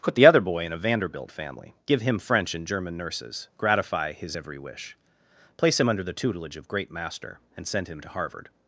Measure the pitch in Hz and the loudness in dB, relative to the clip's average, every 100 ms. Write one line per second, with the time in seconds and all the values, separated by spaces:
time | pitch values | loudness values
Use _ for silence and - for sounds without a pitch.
0 | - 120 143 160 92 85 85 82 110 117 | 0 10 10 10 2 -2 -4 -2 0 0
1 | 90 73 60 - 73 65 - _ - 139 | -2 -6 -12 -10 -10 -10 -16 _ 0 2
2 | 120 107 - 117 101 82 82 98 90 85 | 2 -2 2 2 2 -6 -4 -4 -4 -8
3 | 85 - 58 - - _ 107 104 - 85 | -8 -10 -12 -14 -16 _ 2 2 2 -4
4 | 76 - 85 78 78 69 69 - - - | -4 -6 -10 -10 -10 -12 -14 -14 -16 -18
5 | _ _ _ _ _ - 170 - 123 101 | _ _ _ _ _ 0 2 4 2 2
6 | 87 85 127 87 78 73 - 101 - 82 | -4 -4 -4 -4 -10 -12 -6 -6 -6 -10
7 | 82 - - - _ - 90 104 87 78 | -10 -10 -14 -18 _ -14 -4 -4 -4 -10
8 | - 92 80 50 - _ | -10 -6 -6 -8 -20 _